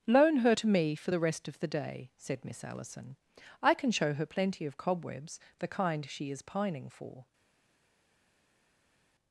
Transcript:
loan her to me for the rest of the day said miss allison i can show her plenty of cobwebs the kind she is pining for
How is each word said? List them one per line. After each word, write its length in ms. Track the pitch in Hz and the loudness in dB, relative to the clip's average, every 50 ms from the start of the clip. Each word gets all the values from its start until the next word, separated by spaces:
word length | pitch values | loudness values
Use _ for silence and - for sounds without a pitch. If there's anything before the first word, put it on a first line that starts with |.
| _ | _
loan 300 | - 226 269 302 320 320 | 6 8 8 8 8 6
her 180 | 254 226 247 | 4 6 4
to 160 | 220 - - 220 | 4 4 4 4
me 260 | 202 180 160 151 151 | 4 4 4 2 0
for 160 | - - - | -2 -2 0
the 100 | 180 170 | 0 2
rest 300 | 165 160 156 - - 160 | 2 0 0 -2 -8 -12
of 100 | 143 - | -6 -6
the 80 | 175 | -4
day 440 | 156 156 151 131 131 135 131 131 - _ _ | -2 -2 -4 -4 -4 -8 -10 -12 -14 _ _
said 260 | - - 143 127 - | -6 -6 -6 -6 -6
miss 180 | - - - | -12 -12 -10
allison 540 | - 120 120 123 127 - - - 117 123 135 _ _ _ _ - - - - _ | -10 -10 -10 -10 -10 -12 -14 -14 -14 -16 -18 _ _ _ _ -20 -20 -20 -14 _
i 100 | - 277 | 4 4
can 180 | 330 - - 254 | 4 4 2 0
show 220 | 196 - 165 147 | 2 2 2 2
her 140 | 147 139 160 | 2 0 -4
plenty 400 | - - 190 190 196 185 - 165 | -2 0 0 0 0 0 -4 -8
of 100 | 143 131 | -8 -8
cobwebs 640 | - - 180 185 175 151 131 127 131 147 165 - - - - _ _ | -4 -2 -2 -2 -2 -4 -8 -10 -10 -12 -14 -16 -16 -18 -20 _ _
the 100 | - 170 | -10 -6
kind 380 | - - 196 170 156 156 143 | -2 -2 0 0 0 -2 -6
she 240 | - - - 156 139 | -8 -8 -8 -6 -6
is 120 | 139 135 | -6 -8
pining 480 | - - - 196 208 202 160 131 127 127 | -10 -6 -4 -2 -2 -2 -4 -6 -10 -14
for 380 | - - 139 117 - 127 123 _ _ _ _ _ _ _ _ _ _ _ _ _ _ _ _ _ _ _ _ _ _ _ _ _ _ _ _ _ _ _ _ _ _ _ _ _ _ _ _ _ | -14 -14 -14 -14 -14 -16 -20 _ _ _ _ _ _ _ _ _ _ _ _ _ _ _ _ _ _ _ _ _ _ _ _ _ _ _ _ _ _ _ _ _ _ _ _ _ _ _ _ _